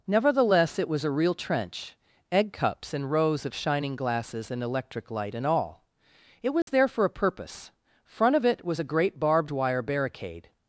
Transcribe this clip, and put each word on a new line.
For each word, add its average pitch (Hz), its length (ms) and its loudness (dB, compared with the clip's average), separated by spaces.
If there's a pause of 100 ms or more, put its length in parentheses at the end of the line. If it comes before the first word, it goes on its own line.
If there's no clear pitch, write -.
Nevertheless 214 720 4
it 156 100 -2
was 151 140 -2
a 151 80 0
real 165 240 2
trench, - 600 -6 (360)
egg 196 220 2
cups - 400 -2
and 139 180 -4
rows 156 340 2
of 131 80 -4
shining 143 420 -2
glasses 117 540 -4
and 123 140 -4
electric 123 480 -6
light 104 240 -4
and 120 100 -6
all. 135 400 -2 (560)
It 254 100 -2
was 320 200 -2
there 262 160 4
for 220 180 0
a 180 40 0
purpose. - 640 -4 (320)
front 247 320 2
of 254 100 2
it 240 200 0
was 165 140 -2
a 143 120 -6
great 160 280 0
barbed 156 320 2
wire 131 320 0
barricade. 120 680 -6 (200)